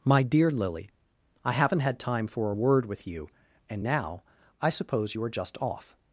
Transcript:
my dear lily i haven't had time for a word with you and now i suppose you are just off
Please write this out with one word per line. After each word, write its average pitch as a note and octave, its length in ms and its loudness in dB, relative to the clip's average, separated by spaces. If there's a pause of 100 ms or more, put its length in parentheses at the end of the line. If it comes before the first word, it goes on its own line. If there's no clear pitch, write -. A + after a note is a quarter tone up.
my C3+ 200 6
dear D3+ 260 4
lily G2 400 -4 (560)
i A#2+ 60 0
haven't C#3+ 300 2
had C3+ 180 -2
time A#2 280 -2
for G#2+ 240 -2
a G2+ 40 -2
word B2 340 4
with G2+ 200 -10
you E2 220 -10 (400)
and G#2 160 -6
now G#2 420 -4 (360)
i D#3 100 0
suppose G#2+ 460 -2
you A2 80 -4
are A#2 80 -4
just - 320 -6
off - 340 -8 (160)